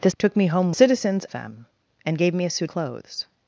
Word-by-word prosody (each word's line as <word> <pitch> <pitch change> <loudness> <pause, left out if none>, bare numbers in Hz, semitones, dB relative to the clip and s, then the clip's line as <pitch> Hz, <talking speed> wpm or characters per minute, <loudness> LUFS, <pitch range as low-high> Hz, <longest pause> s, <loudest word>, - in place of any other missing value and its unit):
The 190 - +5
took 210 0 +1
me 195 -3 +4
home 180 +1 +1
citizens 215 -2 +3
them 110 +2 -13 0.4
and 155 +1 -2
gave 175 +1 +2
me 180 0 -2
a 175 - -2
suit 165 -1 -3
clothes. 160 -6 -7
175 Hz, 205 wpm, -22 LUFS, 160-195 Hz, 0.4 s, The